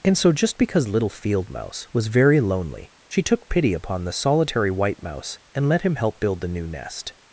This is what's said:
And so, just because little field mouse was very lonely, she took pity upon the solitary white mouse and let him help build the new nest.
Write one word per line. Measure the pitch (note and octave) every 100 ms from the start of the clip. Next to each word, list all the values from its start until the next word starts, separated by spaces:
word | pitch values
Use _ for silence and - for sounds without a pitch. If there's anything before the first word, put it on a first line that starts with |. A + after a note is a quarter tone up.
And | F#3+ F#3+
so, | F3
just | D3+ A3 -
because | B3+ E3+ A2+
little | G#2 G#2+
field | - G#2 G2+ F#2
mouse | A#1 G1+ - -
was | A#2+ G#2+
very | A#2+ C#3 D3+
lonely, | G2+ F#2 E2 G#1+ G1+ _ _
she | -
took | - A#3 -
pity | F3 C#3
upon | E2 - F#2
the | F2
solitary | - C#3 D3+ D#3 A#2 G2+
white | F#2 G2+ -
mouse | F2 C#2 - - _
and | C#3 C#3+
let | E3+
him | F#3
help | D3 A2 -
build | G#2 F2+
the | F2
new | F2 E2
nest. | D#2 - - - - _